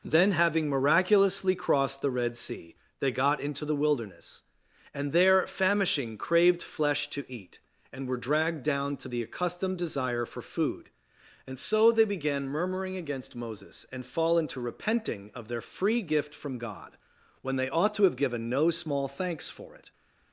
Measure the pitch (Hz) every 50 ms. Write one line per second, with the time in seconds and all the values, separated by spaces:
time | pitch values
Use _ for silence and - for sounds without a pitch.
0 | - 120 135 160 185 208 180 165 170 165 147 160 156 147 139 135 131 143 156 175
1 | 185 - 214 196 196 190 - - - 185 185 185 - - 151 139 139 127 - -
2 | - 139 123 123 120 120 117 - - - 120 95 85 82 - _ _ _ _ _
3 | 143 135 117 127 131 143 147 143 135 147 139 - 151 147 151 143 147 151 147 123
4 | 110 101 87 82 - - - - _ _ _ _ _ _ _ _ - - - 139
5 | 143 143 135 170 185 190 190 190 170 - - - 190 185 202 208 190 - - 147
6 | 123 113 110 104 - - 170 170 175 180 175 175 - - - - 151 147 143 -
7 | - - - 143 131 - 131 113 95 - - - _ _ _ _ _ _ - 131
8 | 135 127 127 120 - 123 147 151 160 165 170 147 120 147 139 143 139 143 143 131
9 | - 131 120 120 117 - - - 170 175 - - 190 185 190 170 175 156 - 139
10 | 127 127 120 120 120 - - 127 - - - 165 160 131 101 87 - - _ _
11 | _ _ _ _ - - - _ _ - 135 131 - - 214 214 220 233 220 220
12 | 220 196 202 170 139 147 143 139 139 135 139 151 175 185 185 185 190 185 185 190
13 | 170 143 139 131 127 - - 120 120 117 110 101 98 87 - - - - - 127
14 | 120 - - 165 165 165 170 170 160 - - 131 120 120 113 - - 208 226 233
15 | 220 151 113 101 98 107 - 123 113 107 120 120 - - - - 180 208 233 240
16 | 196 143 151 151 143 - - - - 143 131 117 120 110 98 85 80 - - _
17 | _ _ _ _ _ _ _ _ - 131 135 131 131 131 143 165 185 208 - -
18 | 208 175 135 113 139 127 120 117 113 117 123 139 156 175 165 - - 156 143 139
19 | 139 131 - - 185 180 170 147 - - - - 98 82 - - - - _ _
20 | _ _ _ _ _ _